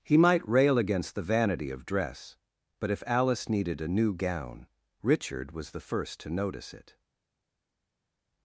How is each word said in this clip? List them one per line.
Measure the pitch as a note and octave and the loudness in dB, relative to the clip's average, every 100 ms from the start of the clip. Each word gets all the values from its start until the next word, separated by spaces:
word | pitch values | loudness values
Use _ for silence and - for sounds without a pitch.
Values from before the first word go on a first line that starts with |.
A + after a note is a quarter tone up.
He | - D3+ | 4 6
might | F3 F3+ - | 6 4 2
rail | B2 C#3+ B2+ | 4 6 4
against | G2+ F#2+ E2+ | 2 0 -2
the | - | -6
vanity | F2 A2+ A2 D#2 C#2+ | 0 2 2 0 -4
of | C2 | -8
dress, | - F#2+ D2 B1 - - _ _ _ _ | -2 -2 -2 -8 -20 -20 _ _ _ _
but | G#2 | -4
if | G2+ | -4
Alice | - B2 C3 A#2+ - | 0 0 2 0 0
needed | G#2+ F2 D#2 | 0 0 -2
a | D#2+ | -2
new | F#2+ A2 | 2 0
gown, | E2+ F#2 F2 B1 A1+ - _ _ _ | 0 -2 -2 -6 -12 -18 _ _ _
Richard | A2 D#3+ - C2 C#2 | 0 0 0 -8 -8
was | D#2+ D2+ | -8 -8
the | D#2+ | -12
first | - A2 D2+ - | -6 -6 -6 -10
to | - | -6
notice | F#2+ G2+ C2 - | -2 -2 -6 -14
it. | - - _ _ _ _ _ _ _ _ _ _ _ _ _ _ _ | -18 -20 _ _ _ _ _ _ _ _ _ _ _ _ _ _ _